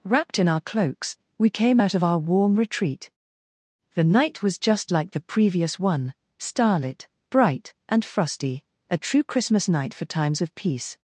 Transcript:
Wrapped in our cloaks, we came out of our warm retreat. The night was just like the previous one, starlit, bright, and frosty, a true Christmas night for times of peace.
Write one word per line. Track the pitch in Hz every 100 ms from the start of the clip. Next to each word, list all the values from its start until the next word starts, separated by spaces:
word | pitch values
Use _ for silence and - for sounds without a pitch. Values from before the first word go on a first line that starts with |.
Wrapped | 190 262 330 -
in | 175
our | 160
cloaks, | - 220 160 - - - _ -
we | 220
came | - 240
out | 240 202
of | 185
our | 175 170
warm | 156 190 202
retreat. | 202 226 - 170 131 - _ _ _ _ _ _ _ _
The | -
night | 160 214 302 -
was | 202 170
just | 226 214 -
like | 170 160
the | 147
previous | - 220 208 180 165 -
one, | 190 147 127 - _ _
starlit, | - - 226 180 131 - - _ _
bright, | 262 220 131 - _ -
and | 226
frosty, | - - 165 - 135 131 _ _ _
a | 170
true | - 285
Christmas | - 262 - 214 -
night | 160 135
for | -
times | 156 160 147 147
of | 165
peace. | - 185 127 - - _